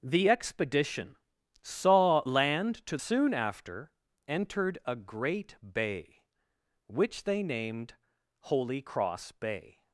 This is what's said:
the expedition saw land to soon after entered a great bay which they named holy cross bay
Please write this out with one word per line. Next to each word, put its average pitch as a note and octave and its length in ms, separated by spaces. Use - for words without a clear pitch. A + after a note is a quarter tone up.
the F3 280
expedition C#3+ 840
saw F3+ 600
land D3 640
to D#3 100
soon B3+ 380
after A2 580
entered F#3 600
a B2 100
great B2 680
bay G#2 640
which D#3 380
they G3+ 180
named A2+ 520
holy C3 380
cross F#2+ 520
bay - 600